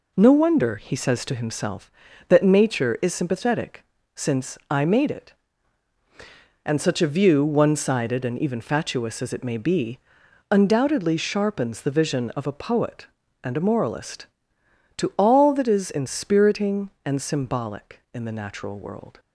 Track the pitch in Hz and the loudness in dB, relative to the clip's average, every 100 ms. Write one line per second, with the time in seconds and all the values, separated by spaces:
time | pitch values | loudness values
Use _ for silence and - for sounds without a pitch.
0 | _ - 226 294 330 320 117 104 - 139 | _ 4 6 6 4 2 0 -4 -8 -4
1 | - 123 - 117 113 - 107 98 _ _ | -2 -2 -4 -6 -6 -6 -8 -8 _ _
2 | _ - _ 180 190 196 220 - 127 - | _ -20 _ 4 6 6 4 2 -2 0
3 | 180 - 175 185 240 190 98 - _ _ | -4 -4 -4 -2 -2 -2 -6 -14 _ _
4 | _ - - 135 127 - _ 143 151 226 | _ -6 -2 -2 -4 -16 _ -2 2 2
5 | 285 - _ _ _ _ _ _ _ _ | 0 -4 _ _ _ _ _ _ _ _
6 | _ - - - _ _ - 147 190 - | _ -20 -20 -20 _ _ -4 0 0 0
7 | 160 156 202 143 151 147 151 151 - 131 | -2 4 4 4 2 4 4 2 -2 -2
8 | 117 123 123 120 147 120 - 151 - 139 | -2 -4 -4 -4 -4 -6 -4 -4 -2 -6
9 | 113 - 127 - 123 117 131 180 113 131 | -6 -6 -8 -6 -6 -4 -2 -2 -2 -10
10 | _ _ _ _ _ 202 196 220 285 294 | _ _ _ _ _ 2 4 2 2 0
11 | 165 160 - 202 208 - 117 110 147 139 | 0 -2 -2 -2 -2 -2 -6 -4 -2 0
12 | 156 131 117 - 143 - - 233 139 - | 0 -2 -4 -6 -8 -10 -4 -2 -2 -8
13 | - _ _ _ 127 135 190 233 135 95 | -20 _ _ _ -8 -2 0 0 -2 -4
14 | - - - _ _ _ _ _ _ - | -12 -16 -20 _ _ _ _ _ _ -6
15 | - - 208 269 294 277 247 202 185 147 | -4 2 4 6 4 2 0 0 0 -4
16 | 135 - - 202 208 208 202 202 196 _ | -4 -8 0 4 4 2 -2 -4 -6 _
17 | 139 139 - 151 127 127 113 101 _ - | -4 -4 -2 -4 -2 -4 -6 -10 _ -20
18 | _ 123 113 110 101 - 104 101 - - | _ -10 -8 -8 -8 -10 -10 -10 -12 -14
19 | - _ _ | -16 _ _